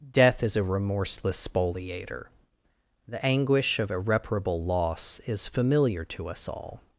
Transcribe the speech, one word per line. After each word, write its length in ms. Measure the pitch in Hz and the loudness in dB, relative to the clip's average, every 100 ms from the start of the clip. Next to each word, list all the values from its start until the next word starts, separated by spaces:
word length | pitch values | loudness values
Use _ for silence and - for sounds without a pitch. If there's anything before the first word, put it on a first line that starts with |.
| 139 | 0
Death 320 | 131 127 123 | 6 6 6
is 160 | 117 110 | 0 0
a 60 | |
remorseless 840 | 95 95 101 101 95 - 98 - - | 0 -2 -2 -2 -2 -2 2 4 4
spoliator. 760 | 92 90 90 92 90 95 62 - _ _ _ _ _ _ _ - | 2 -2 -4 -10 -10 -10 -14 -14 _ _ _ _ _ _ _ -14
The 180 | 113 | -6
anguish 560 | 135 135 135 139 131 - | 0 0 2 2 2 -2
of 120 | 104 | -2
irreparable 680 | 92 104 110 - 104 98 85 | -2 0 0 0 -4 -2 -2
loss 580 | 85 90 82 82 - - - | 0 0 0 -2 -4 -4 -4
is 220 | 107 - | 0 0
familiar 580 | - 123 147 135 90 82 | 0 2 2 2 -2 -8
to 240 | - 82 | -10 -8
us 180 | 82 - | -6 -6
all. 340 | - - 113 _ | -8 -12 -16 _